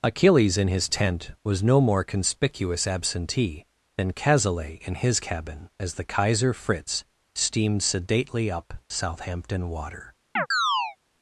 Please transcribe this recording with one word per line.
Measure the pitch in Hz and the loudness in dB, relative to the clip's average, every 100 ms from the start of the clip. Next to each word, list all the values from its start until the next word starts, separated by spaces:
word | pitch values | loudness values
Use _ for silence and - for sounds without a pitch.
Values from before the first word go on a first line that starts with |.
Achilles | 123 - 185 160 107 98 | 0 6 6 8 6 4
in | 95 | 2
his | 92 - | 2 -2
tent | - 101 87 - - | 0 0 0 -8 -8
was | 104 92 | -2 2
no | 107 135 | 4 6
more | 127 98 | 6 2
conspicuous | 90 101 92 - 139 - 95 85 98 | 0 -2 -2 0 -4 -2 -4 -2 -2
absentee | 92 - 90 85 - 104 76 _ _ _ - | -2 -2 -4 -4 0 -2 -4 _ _ _ -4
than | 95 | -4
Cazalet | - 143 147 101 85 78 80 - | 0 2 4 2 -2 -6 -10 -8
in | |
his | 90 123 113 | -2 0 0
cabin | - 85 80 76 87 - | -2 -8 -8 -14 -16 -8
as | 95 - | -8 -6
the | - | -4
Kaiser | - 101 110 127 | 0 2 2 2
Fritz | - - 87 - - - _ _ - | 0 -2 -2 -2 -8 -8 _ _ -4
steamed | - 113 107 101 | -2 2 2 2
sedately | - 98 92 110 127 117 110 | 0 -2 0 0 0 -4 -2
up | 85 - - _ | -4 -8 -16 _
Southampton | - 87 82 - 90 - 95 87 | -6 -4 -6 -6 -8 -4 -4 -4
Water. | 82 76 85 - _ _ 740 554 1077 1077 1077 906 - _ _ | -6 -8 -12 -18 _ _ -8 -4 -2 0 -2 -4 -10 _ _